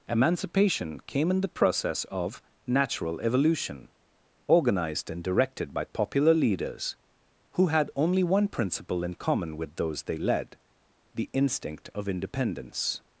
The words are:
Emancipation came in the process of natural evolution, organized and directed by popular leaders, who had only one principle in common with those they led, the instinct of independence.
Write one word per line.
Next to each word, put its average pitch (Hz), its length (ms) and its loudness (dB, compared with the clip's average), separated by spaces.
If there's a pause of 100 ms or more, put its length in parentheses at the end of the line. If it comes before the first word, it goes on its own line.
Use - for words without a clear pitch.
Emancipation 139 960 2
came 151 240 0
in 190 120 2
the 185 140 -4
process 90 500 0
of 95 360 -4 (240)
natural 123 560 0
evolution, 117 680 0 (580)
organized 101 640 2
and 85 140 -6
directed 92 500 0
by 78 120 0
popular 139 480 2
leaders, 92 640 0 (540)
who 180 160 4
had 151 280 2
only 180 280 2
one 196 240 2
principle 92 560 -2
in 87 100 -4
common 90 420 -2
with 78 200 -8
those 80 280 -2
they 82 140 -4
led, 85 400 -2 (560)
the - 200 -4
instinct 131 600 -2
of 101 160 -4
independence. 92 920 -4 (180)